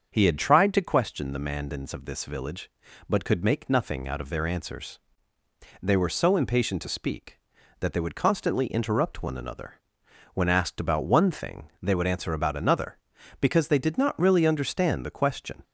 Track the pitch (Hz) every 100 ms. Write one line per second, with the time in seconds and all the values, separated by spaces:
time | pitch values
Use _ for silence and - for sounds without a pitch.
0 | _ 110 95 76 - 151 202 196 175 139
1 | 110 - 69 69 71 71 71 71 67 73
2 | 69 67 - 71 67 90 - _ - -
3 | - 101 - 98 101 147 - 131 - 67
4 | 67 71 69 78 80 87 - 64 - -
5 | _ _ _ _ _ _ - - 92 95
6 | 87 - 175 196 123 123 - 87 - -
7 | 143 120 - _ _ _ _ _ 87 87
8 | 85 - 180 202 - 104 135 127 117 110
9 | 160 - 82 64 60 57 - - _ _
10 | _ - - - 90 90 90 - 87 78
11 | 71 127 196 - 50 50 - _ 92 90
12 | 87 87 - 78 78 73 98 156 - -
13 | _ _ - - 143 165 151 143 160 160
14 | 285 - 185 185 160 151 135 - 180 78
15 | - - 139 - - - -